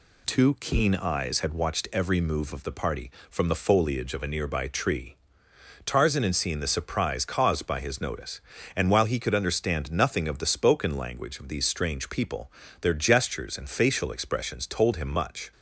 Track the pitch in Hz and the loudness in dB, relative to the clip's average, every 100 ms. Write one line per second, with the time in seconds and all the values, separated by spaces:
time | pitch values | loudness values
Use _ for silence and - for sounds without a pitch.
0 | _ _ - - 131 139 - - 107 95 | _ _ -2 4 4 4 0 2 2 2
1 | 92 71 64 - 80 78 82 76 - - | 0 -2 -2 -2 -2 0 -2 -2 -4 -2
2 | 90 92 82 78 73 71 - - 87 73 | 2 2 2 0 -2 -6 -8 -4 -2 -2
3 | - - - - 85 82 - 98 78 65 | -8 -18 -10 -2 0 0 4 4 4 -2
4 | 64 - 73 78 73 69 67 - - 71 | -4 -6 -4 -4 -4 -4 -4 -4 -2 -2
5 | 60 - _ _ _ _ - - - 139 | -6 -20 _ _ _ _ -20 -12 0 2
6 | 156 139 104 87 92 76 65 - - - | 4 2 0 0 -2 -4 -2 -2 -2 -2
7 | 82 65 - - 127 73 - 71 69 - | -2 -2 -4 2 2 2 -2 -4 -4 -6
8 | 71 57 - - - - - - 92 107 | -6 -6 -10 -16 -16 -18 -10 0 4 6
9 | 110 120 117 104 90 - - 80 69 85 | 4 2 2 2 2 0 -2 -2 -2 2
10 | 135 95 78 71 - - 117 147 92 69 | 2 2 -2 -2 -2 4 4 4 0 -2
11 | 62 60 55 - 67 73 - - 87 69 | -6 -8 -10 -10 -8 -2 -2 0 -2 -2
12 | - - 120 53 - - - - 90 78 | -4 -4 -2 -4 -8 -18 -20 -2 0 2
13 | 92 120 - - 57 - 67 - 123 - | 6 4 4 -6 -8 -10 -8 2 2 2
14 | 64 57 - - - 60 - - 120 87 | -4 -6 -4 -4 -4 -8 -8 2 2 2
15 | 69 80 - - - _ | -2 -2 -4 -8 -14 _